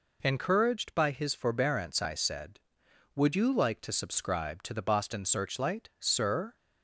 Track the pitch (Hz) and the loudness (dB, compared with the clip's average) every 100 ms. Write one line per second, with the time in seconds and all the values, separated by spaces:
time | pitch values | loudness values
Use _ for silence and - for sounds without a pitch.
0 | _ _ 139 135 - 190 233 233 - - | _ _ -2 0 2 4 4 0 -2 0
1 | 151 135 147 - 123 117 139 127 87 - | 0 0 -4 0 0 2 2 0 -2 -2
2 | 80 78 - 73 76 - _ _ _ - | -2 -2 -4 -4 -10 -16 _ _ _ -20
3 | _ - 147 175 240 262 123 107 - - | _ 2 4 4 2 4 2 0 -6 -6
4 | - - - 87 76 82 - 110 98 104 | -4 -6 -2 -2 -2 -8 -8 -4 2 2
5 | - 107 95 98 98 - 135 214 - _ | 2 -6 -2 -2 -2 -2 -2 -4 -10 _
6 | - - 104 120 220 _ _ _ | -2 2 2 0 -4 _ _ _